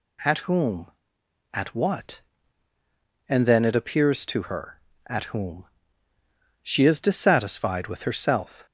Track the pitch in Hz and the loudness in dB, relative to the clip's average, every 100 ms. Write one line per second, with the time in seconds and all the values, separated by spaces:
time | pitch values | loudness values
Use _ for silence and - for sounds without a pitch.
0 | _ - 147 156 - 180 147 90 87 _ | _ -4 -2 -2 0 0 0 -2 -10 _
1 | _ _ _ _ _ 98 95 113 165 143 | _ _ _ _ _ -8 -6 -2 -2 -4
2 | - - _ _ _ _ _ _ _ _ | -10 -18 _ _ _ _ _ _ _ _
3 | _ _ - 131 123 117 113 117 - 151 | _ _ -2 2 6 4 4 0 -2 0
4 | 147 135 - 110 90 90 - - _ _ | 2 0 -4 -6 -6 -10 -10 -20 _ _
5 | - 117 - 113 92 85 - _ _ _ | -8 -8 -6 -6 -6 -10 -20 _ _ _
6 | _ _ _ _ _ _ - - 139 156 | _ _ _ _ _ _ -4 4 4 4
7 | 202 185 202 151 101 - 104 92 - 90 | 0 2 4 4 2 -2 -2 -4 -6 -6
8 | - - - 120 - - - | -6 -2 0 0 -4 -18 -20